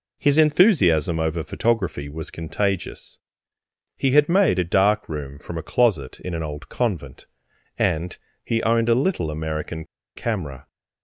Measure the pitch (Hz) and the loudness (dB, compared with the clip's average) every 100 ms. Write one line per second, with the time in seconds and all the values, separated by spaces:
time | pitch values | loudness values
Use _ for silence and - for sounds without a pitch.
0 | _ _ 147 143 151 - 208 170 90 80 | _ _ 2 4 2 4 4 6 4 4
1 | 80 82 80 82 76 - 117 113 90 - | 0 0 0 -2 -6 -2 0 2 -2 -6
2 | 71 78 - - 82 - 101 98 - 57 | -8 -6 -8 -6 -8 -2 0 0 -6 -10
3 | - - _ _ _ _ _ _ _ _ | -14 -16 _ _ _ _ _ _ _ _
4 | 135 135 147 185 165 90 85 98 101 107 | 4 4 4 2 4 2 2 4 4 2
5 | - 76 69 69 - 82 - - 120 80 | -4 -6 -6 -10 -6 -8 -4 2 2 2
6 | 65 - 87 82 78 73 - - 120 85 | -10 -8 -6 -4 -4 -6 -10 -2 -2 0
7 | 67 67 - _ _ _ _ - 101 80 | -8 -14 -20 _ _ _ _ -2 0 0
8 | 87 - _ _ - 113 - 117 113 117 | -4 -10 _ _ -4 -2 2 0 2 2
9 | 165 - 78 76 80 78 - 80 78 _ | 0 -2 -4 -2 -2 -4 -4 -8 -10 _
10 | _ - 117 104 76 65 - _ _ _ | _ -8 -4 -4 -6 -10 -16 _ _ _